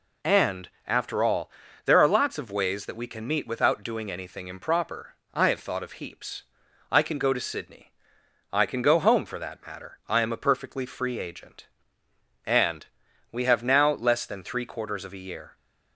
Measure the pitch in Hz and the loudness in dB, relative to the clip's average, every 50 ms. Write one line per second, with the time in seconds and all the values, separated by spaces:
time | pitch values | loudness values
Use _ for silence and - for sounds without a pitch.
0 | _ _ _ _ _ 156 196 202 147 110 95 92 92 - _ _ _ - 110 123 | _ _ _ _ _ 2 4 4 4 2 -2 -6 -10 -14 _ _ _ -2 0 0
1 | 117 - 117 107 110 113 101 87 80 _ - - - - - - _ - 147 180 | 0 0 0 2 2 2 2 0 -2 _ -14 -20 -20 -20 -20 -6 _ 4 6 8
2 | 156 151 185 226 285 285 - 156 123 107 98 101 95 92 95 104 - - 95 110 | 8 6 6 2 2 0 -2 -6 -8 -4 -2 0 0 0 0 -2 -6 -8 -8 -8
3 | 120 120 - 110 110 123 156 151 - 117 113 - 127 123 131 107 98 113 113 110 | -8 -8 -8 -8 -4 -4 -4 -4 -4 -6 -2 2 2 2 2 0 -6 -6 -6 -4
4 | 110 101 90 90 92 90 - 98 92 90 92 92 - - 165 170 165 - - 71 | -4 -6 -6 -8 -10 -10 -10 -10 -10 -8 -10 -8 -2 0 0 0 0 -4 -8 -12
5 | - - _ _ _ _ _ 151 180 165 107 - - - 92 92 90 - - - | -12 -16 _ _ _ _ _ 0 2 2 2 -2 -4 -4 -4 -4 -4 -8 -10 -12
6 | - 113 - _ - - - - _ _ _ _ _ _ _ _ _ _ - 135 | -12 -12 -12 _ -12 -12 -12 -12 _ _ _ _ _ _ _ _ _ _ 2 2
7 | - - 160 135 131 135 131 127 - - - 104 85 - - - - _ _ _ | 2 2 -4 0 0 0 0 0 -4 -6 -6 -8 -8 -8 -18 -20 -20 _ _ _
8 | _ _ _ _ _ _ _ _ _ _ - 101 104 - - 127 120 139 156 165 | _ _ _ _ _ _ _ _ _ _ 2 2 2 2 2 2 4 4 4 6
9 | 147 208 247 196 110 - - 87 82 78 80 _ - 80 78 80 - 78 - _ | 6 4 4 4 2 -2 -8 -8 -8 -8 -10 _ -14 -14 -14 -12 -14 -16 -16 _
10 | _ - 107 117 113 113 117 107 - 143 131 - - - - 135 127 123 - - | _ 0 0 2 2 0 -2 -2 2 2 2 2 -2 -8 -6 -6 -6 -6 -6 -6
11 | 127 127 123 110 92 87 85 - - - - - - _ _ _ _ _ _ _ | -4 -4 -2 -4 -6 -6 -8 -12 -18 -18 -20 -20 -20 _ _ _ _ _ _ _
12 | _ _ _ _ _ _ _ _ _ - 117 120 101 85 80 78 - _ _ _ | _ _ _ _ _ _ _ _ _ 2 2 4 4 2 -2 -6 -14 _ _ _
13 | _ _ _ _ _ _ - 120 123 123 123 107 113 123 135 143 147 151 151 - | _ _ _ _ _ _ -6 -2 4 4 2 4 4 2 4 4 4 4 2 2
14 | 117 123 120 - - - 107 98 92 - - 123 120 - - - 107 104 104 95 | 2 2 2 2 -2 -8 -10 -10 -8 -6 -6 -6 -6 -6 -6 -8 -6 -4 -6 -6
15 | 92 92 95 95 92 92 87 80 78 - _ _ _ _ _ _ _ _ _ | -6 -10 -10 -10 -8 -8 -10 -10 -12 -16 _ _ _ _ _ _ _ _ _